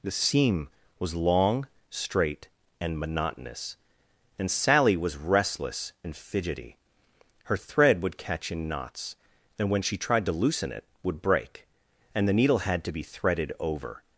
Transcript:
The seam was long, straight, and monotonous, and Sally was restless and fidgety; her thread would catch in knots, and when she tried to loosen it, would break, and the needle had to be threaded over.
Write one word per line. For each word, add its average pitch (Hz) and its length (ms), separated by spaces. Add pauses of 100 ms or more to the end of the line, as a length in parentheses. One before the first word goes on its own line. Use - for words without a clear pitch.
The 98 80
seam 107 580 (280)
was 85 160
long, 92 540 (220)
straight, - 580 (320)
and 82 180
monotonous, 78 760 (600)
and 95 120
Sally 131 460
was 82 200
restless 78 760 (100)
and 80 140
fidgety; 73 640 (680)
her 104 120
thread 120 460
would 92 140
catch - 340
in 82 180
knots, 69 480 (420)
and 104 120
when 98 120
she 95 160
tried 113 280
to 92 60
loosen 85 400
it, 53 120 (180)
would 85 180
break, - 460 (480)
and 101 140
the 98 40
needle 120 280
had 92 260
to 85 80
be 78 100
threaded 82 560
over. 71 440 (160)